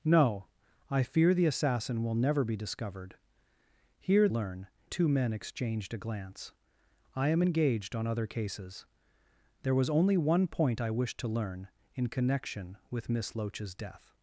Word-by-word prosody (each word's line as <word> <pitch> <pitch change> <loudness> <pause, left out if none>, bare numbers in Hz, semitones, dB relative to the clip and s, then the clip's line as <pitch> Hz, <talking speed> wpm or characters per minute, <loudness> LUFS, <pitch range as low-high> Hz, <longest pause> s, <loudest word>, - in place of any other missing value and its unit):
"No. 140 - +5 0.4
I 135 -1 +2
fear 165 +8 +5
the 180 -1 +4
assassin 125 -6 0
will 115 -1 -1
never 140 +4 +3
be 115 -2 -2
discovered." 100 -3 -7 0.8
Here 205 +2 +5
learn 95 - -4 0.2
two 175 -3 +1
men 130 -5 +2
exchanged 110 -1 -5
a 115 - -4
glance. 100 -3 -8 0.6
"I 135 +3 +2
am 165 +2 +3
engaged 140 - +2
on 115 0 -2
other 115 0 -1
cases. 100 -4 -7 0.8
There 130 0 +1
was 130 +1 +3
only 180 +6 +4
one 170 +4 +3
point 135 -8 0
I 115 - -1
wished 120 +2 -2
to 120 - -3
learn 95 -4 -4 0.2
in 125 -2 -1
connection 125 -7 -2
with 120 -2 -5
Miss 115 -3 -2
Loach's 105 -3 -5
death." - - -12
115 Hz, 155 wpm, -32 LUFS, 105-145 Hz, 0.8 s, No